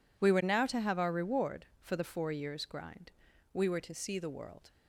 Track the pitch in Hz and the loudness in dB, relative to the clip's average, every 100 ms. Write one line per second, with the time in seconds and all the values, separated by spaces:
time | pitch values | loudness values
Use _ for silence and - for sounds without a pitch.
0 | _ _ 196 185 185 208 262 247 214 180 | _ _ 6 6 4 2 2 0 0 2
1 | 175 170 175 269 170 165 - - - 175 | 2 0 0 0 0 -4 -14 -20 -6 -4
2 | 170 175 160 151 143 151 - 156 165 - | -2 -2 -2 -2 -4 -6 -8 -8 -10 -14
3 | 175 _ - - _ 180 190 175 - 160 | -20 _ -20 -20 _ 0 2 0 -4 -8
4 | - 196 165 135 - - - _ | -4 -4 -4 -8 -12 -14 -20 _